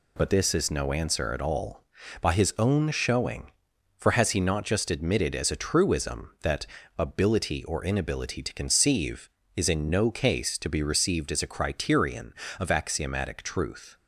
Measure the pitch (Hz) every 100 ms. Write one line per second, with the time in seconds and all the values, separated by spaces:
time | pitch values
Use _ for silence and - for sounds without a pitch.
0 | _ - 78 98 - 82 - 73 69 73
1 | 78 - 58 64 71 78 - - _ -
2 | - - 85 87 92 - 117 147 156 -
3 | - 120 120 113 - _ _ _ _ _
4 | 107 110 110 101 92 104 101 107 - 78
5 | 82 101 78 67 71 76 - 156 185 76
6 | - 60 - _ 85 73 - - - -
7 | 71 - 98 110 - 69 64 80 87 101
8 | 76 65 64 - - - 69 - 147 127
9 | 67 58 - _ _ - 87 80 76 92
10 | 113 - 127 67 - - 80 78 73 73
11 | - 85 73 73 76 - 71 - - 151
12 | 78 - 58 - - - 95 78 - -
13 | 71 67 67 - - - 64 - - -